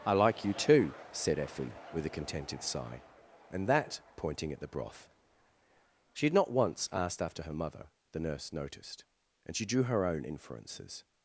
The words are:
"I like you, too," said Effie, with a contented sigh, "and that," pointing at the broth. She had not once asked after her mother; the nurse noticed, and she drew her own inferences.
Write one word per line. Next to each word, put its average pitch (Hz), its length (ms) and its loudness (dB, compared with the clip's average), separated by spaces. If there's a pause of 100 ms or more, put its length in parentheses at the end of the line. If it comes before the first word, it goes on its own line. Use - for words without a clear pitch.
"I 104 100 2
like 104 340 6
you, 101 80 2
too," 107 400 6 (180)
said - 260 0
Effie, 67 340 -4 (200)
with 78 140 -2
a 78 40 -2
contented 71 520 -6
sigh, 62 400 -6 (480)
"and 95 180 -2
that," 143 320 2 (160)
pointing 76 360 -4
at 69 80 -8
the 71 80 -8
broth. - 420 -8 (1040)
She - 120 0
had 156 80 4
not 196 180 6
once 117 400 2
asked 90 280 -2
after 82 220 -4
her 80 120 -6
mother; 78 340 -4 (240)
the 82 80 -4
nurse 78 320 -4
noticed, - 540 -10 (400)
and - 100 -8
she 113 80 -2
drew 123 200 2
her 117 200 2
own 80 220 0
inferences. 58 760 -12 (220)